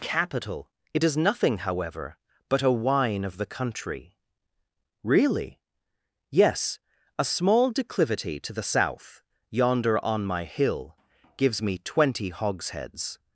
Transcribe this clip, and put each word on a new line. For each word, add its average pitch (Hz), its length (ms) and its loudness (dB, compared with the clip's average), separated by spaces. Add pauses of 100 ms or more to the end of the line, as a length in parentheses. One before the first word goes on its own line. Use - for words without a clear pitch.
"Capital!" 123 680 -6 (240)
"It - 80 2
is 156 120 0
nothing, 156 440 0
however, 85 580 -6 (320)
but 135 140 2
a 131 80 4
wine 117 520 2
of 92 140 -6
the 101 80 -2
country." 87 720 -6 (880)
"Really?" 143 560 2 (720)
"Yes, - 480 2 (400)
a 147 60 0
small 226 440 2
declivity 113 720 0
to - 140 -10
the 101 140 -6
south, 80 540 -2 (300)
yonder 117 520 2
on 107 220 -2
my 87 200 -4
hill, 80 520 -2 (400)
gives 123 240 2
me 98 160 0
twenty 127 540 0
hogsheads." 85 880 -6 (160)